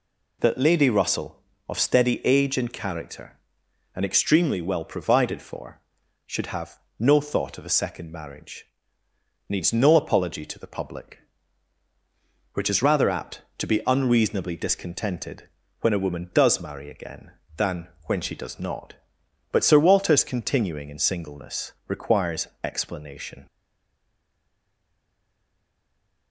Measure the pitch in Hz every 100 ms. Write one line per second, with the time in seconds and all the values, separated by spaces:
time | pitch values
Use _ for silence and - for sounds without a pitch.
0 | _ _ _ _ 117 120 143 175 139 104
1 | 87 - 76 - _ _ - - - 127
2 | 123 120 - 139 139 131 120 - 101 85
3 | 69 - - _ _ _ _ _ _ -
4 | 95 - - 160 170 98 87 87 80 90
5 | 82 127 120 82 - - 58 - _ _
6 | _ _ _ - - 87 85 - _ _
7 | 120 147 147 92 69 - 80 - 90 -
8 | 82 82 73 71 - - - _ _ _
9 | _ _ _ _ _ 101 85 113 139 160
10 | 151 101 90 80 76 - - - 73 73
11 | - - _ _ _ _ _ _ _ _
12 | _ _ _ _ _ - 98 98 139 151
13 | 113 90 - - _ - 92 110 - 131
14 | 131 120 107 101 90 85 92 - 87 87
15 | 107 87 78 80 - _ _ _ 117 104
16 | 95 87 87 - 131 - 80 71 73 -
17 | - 73 82 _ _ - 101 90 82 _
18 | - 95 - 78 64 - 92 - - -
19 | _ _ _ _ _ 110 - 151 165 196
20 | 196 147 - 123 - 135 98 76 73 73
21 | - 90 78 71 60 - - _ - 98
22 | - 107 87 80 - _ 73 - - 80
23 | 73 69 - - 71 _ _ _ _ _
24 | _ _ _ _ _ _ _ _ _ _
25 | _ _ _ _ _ _ _ _ _ _
26 | _ _ _